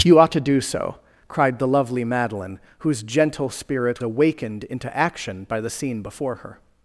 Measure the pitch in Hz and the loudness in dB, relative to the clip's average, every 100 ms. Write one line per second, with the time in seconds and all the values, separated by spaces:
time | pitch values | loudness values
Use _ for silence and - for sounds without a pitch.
0 | 170 160 160 165 135 139 - - 50 - | 10 8 8 4 2 0 0 -6 -6 -10
1 | _ _ _ - 135 123 131 139 120 123 | _ _ _ 0 0 0 0 2 0 -2
2 | 117 123 117 104 95 95 _ _ 156 127 | -2 -2 -2 -4 -10 -12 _ _ -4 -4
3 | 110 131 151 147 135 - - 135 123 120 | -2 2 2 0 -6 -6 -6 -2 -2 -2
4 | 120 113 160 151 117 107 - 127 123 123 | -4 2 2 2 -8 -10 -10 -10 -6 -2
5 | 170 - - 95 98 113 113 - 139 113 | -2 -2 -10 -10 -6 -4 -4 -6 -6 -6
6 | 104 - 139 113 - - _ _ | -8 -6 -6 -6 -12 -20 _ _